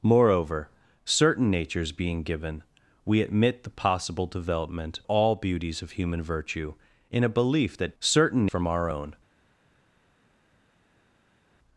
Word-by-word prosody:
Moreover, 90 Hz, -, +4 dB, 0.3 s
certain 150 Hz, -8 st, +4 dB
natures 85 Hz, -2 st, -2 dB
being 85 Hz, 0 st, -4 dB
given, 80 Hz, -1 st, -6 dB, 0.4 s
we 110 Hz, +1 st, +3 dB
admit 120 Hz, +4 st, +1 dB
the -, -, -11 dB
possible 90 Hz, -4 st, -1 dB
development 85 Hz, -2 st, -5 dB
all 105 Hz, +1 st, +3 dB
beauties 85 Hz, -4 st, -4 dB
of 85 Hz, -3 st, -12 dB
human 85 Hz, -2 st, -3 dB
virtue 80 Hz, -1 st, -6 dB, 0.4 s
in 120 Hz, 0 st, +1 dB
a 120 Hz, -, +3 dB
belief 125 Hz, +7 st, +1 dB
that -, -, -4 dB
certain 150 Hz, -8 st, +4 dB
from 90 Hz, -3 st, -1 dB
our 85 Hz, 0 st, 0 dB
own. 75 Hz, -2 st, -6 dB
90 Hz, 115 wpm, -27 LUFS, 80-110 Hz, 0.4 s, Moreover